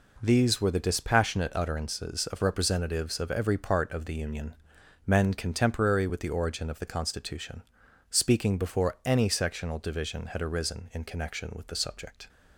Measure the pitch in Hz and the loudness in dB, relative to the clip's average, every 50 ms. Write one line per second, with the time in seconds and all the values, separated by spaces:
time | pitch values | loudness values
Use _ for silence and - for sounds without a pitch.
0 | _ _ _ - 107 107 120 123 123 120 110 - 101 95 87 90 - 92 87 - | _ _ _ -4 4 6 6 6 6 4 2 2 2 2 2 2 0 0 0 0
1 | - - 117 117 107 - - 98 87 - - - 87 80 78 78 76 73 - - | 0 4 4 4 4 4 0 -2 -2 0 0 -2 -2 -2 -2 -4 -4 -6 -6 -8
2 | 87 85 - - - - - - 98 95 - - 87 - 95 90 85 80 82 80 | -8 -6 -4 -6 -6 -6 -2 0 0 0 2 2 0 2 2 0 0 0 -2 -2
3 | 80 80 - - 87 82 - - 113 107 101 98 - - 98 87 80 - - 85 | -2 -4 -4 -6 -4 -2 -2 0 2 2 0 0 2 2 2 2 2 0 -4 -8
4 | 80 - 80 78 78 76 76 73 73 78 - - - - - - - - - _ | -6 -6 -6 -4 -4 -4 -4 -6 -6 -8 -10 -14 -20 -20 -20 -20 -20 -20 -20 _
5 | _ - 98 98 98 98 95 - - 87 82 - 120 117 110 - 107 104 101 98 | _ 4 6 6 6 4 2 0 -2 -4 0 2 2 2 2 2 2 4 4 4
6 | 95 90 87 87 - 85 71 85 85 82 80 - - 80 78 - - - - 85 | 2 0 -2 -2 -2 -2 0 0 0 -2 -2 -4 -6 -6 -6 -6 -8 -4 -4 -4
7 | 82 - - - - - - 85 - - - 90 - _ _ _ - - _ _ | -2 -2 -6 -6 -8 -8 -8 -8 -8 -10 -12 -14 -16 _ _ _ -20 -20 _ _
8 | _ _ - - - - 120 110 - 107 98 90 92 - - 95 92 90 - _ | _ _ 0 2 4 6 4 4 4 2 2 2 0 0 2 2 2 2 0 _
9 | _ 127 131 127 113 98 - - 92 82 - - - 85 78 78 - 85 78 82 | _ 2 4 4 4 2 2 2 0 -2 -2 -4 -6 -6 -6 -4 -6 -4 -4 -4
10 | 78 - - 80 80 80 - - 85 80 82 85 80 - - 82 87 87 - 82 | -4 -4 -6 -8 -8 -6 -4 -4 -2 0 0 -2 -2 -2 -6 -8 -12 -10 -8 -8
11 | 82 - - 85 80 78 - - - 78 78 80 80 - - - - - - - | -8 -6 -6 -6 -6 -6 -6 -8 -8 -8 -10 -10 -10 -8 -6 -4 -4 -6 -6 -12
12 | - - _ _ - - _ _ _ _ - | -16 -16 _ _ -20 -20 _ _ _ _ -20